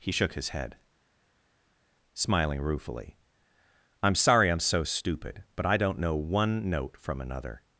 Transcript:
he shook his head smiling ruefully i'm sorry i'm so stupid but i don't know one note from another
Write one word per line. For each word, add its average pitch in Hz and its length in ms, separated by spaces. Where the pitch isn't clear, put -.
he 98 100
shook 92 220
his - 180
head 65 280
smiling 78 460
ruefully 69 560
i'm 98 140
sorry 113 340
i'm 85 80
so 82 260
stupid - 600
but 87 100
i 98 140
don't 98 220
know 82 160
one 104 520
note 73 300
from 67 240
another 64 400